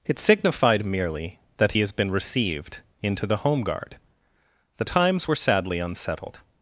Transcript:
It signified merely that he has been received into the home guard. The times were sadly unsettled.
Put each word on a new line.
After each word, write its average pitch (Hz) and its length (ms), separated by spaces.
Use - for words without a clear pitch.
It - 140
signified 135 640
merely 87 540
that 107 160
he 107 100
has 104 120
been 98 180
received 92 680
into 101 240
the 104 120
home 143 240
guard. 78 340
The - 80
times 180 480
were 156 80
sadly 92 440
unsettled. 87 640